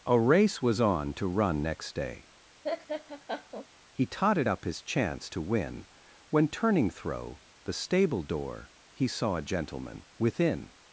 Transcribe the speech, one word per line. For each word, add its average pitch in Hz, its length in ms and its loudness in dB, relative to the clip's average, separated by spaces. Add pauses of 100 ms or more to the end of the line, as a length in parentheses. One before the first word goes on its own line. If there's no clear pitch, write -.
A 123 140 6
race 165 420 4
was 117 200 2
on 78 320 2
to 98 140 -4
run 90 340 2
next - 320 -4
day; - 340 -6 (1700)
he 131 120 0
totted 185 440 0
up 101 180 -2
his 85 180 -6
chance 87 460 -2
to 90 120 -6
win, 78 460 -4 (440)
When 156 180 4
turning 170 420 2
thro' 62 500 -8 (240)
the 95 80 -4
stable 175 500 0
door, 71 500 -6 (200)
he 131 140 0
saw 110 300 -2
a 78 60 -2
gentleman 67 600 -6 (140)
within! 113 540 0 (200)